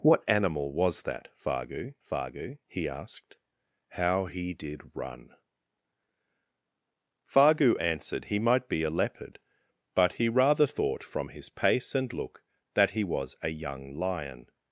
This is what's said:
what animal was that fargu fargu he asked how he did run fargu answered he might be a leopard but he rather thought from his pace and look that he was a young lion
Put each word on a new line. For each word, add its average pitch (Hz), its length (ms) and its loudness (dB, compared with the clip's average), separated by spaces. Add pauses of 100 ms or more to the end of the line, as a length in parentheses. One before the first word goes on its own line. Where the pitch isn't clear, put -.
what 156 260 6
animal 82 460 2
was 87 300 0
that - 320 -6
fargu 69 640 -4
fargu 71 640 -8
he 82 220 -4
asked - 480 -12 (540)
how 92 360 0
he 90 280 -6
did 76 420 -10
run 64 380 -8 (1900)
fargu 147 520 6
answered 80 480 -2
he 104 120 -2
might 120 300 2
be 80 140 0
a 78 80 0
leopard 90 500 -4 (520)
but 90 200 4
he 117 160 0
rather 139 380 4
thought 69 360 -2
from 71 260 -6
his 71 200 -14
pace - 480 0
and 131 160 -2
look - 320 -8 (300)
that 101 160 4
he 110 120 -2
was 73 400 -2
a 82 60 -4
young 69 480 -8
lion 76 520 -6 (220)